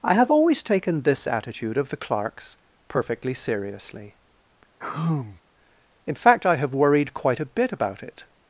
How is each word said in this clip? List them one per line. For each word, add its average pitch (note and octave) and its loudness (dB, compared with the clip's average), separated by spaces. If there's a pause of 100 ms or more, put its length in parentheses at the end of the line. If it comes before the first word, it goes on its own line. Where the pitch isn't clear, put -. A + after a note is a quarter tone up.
I F#3 4
have A#3 4
always D#4 4
taken F#3 0
this C#3 2
attitude A2+ -4
of C#3 -2
the - -8
clerks - -6 (300)
perfectly B2+ -2
seriously. G2+ -8 (1900)
In F#3 -4
fact, A#3 4
I E3+ 4
have C3+ -2
worried C#3+ 2
quite B2+ 0
a D3+ -6
bit B3 -2
about G#2+ -4
it. - -16 (240)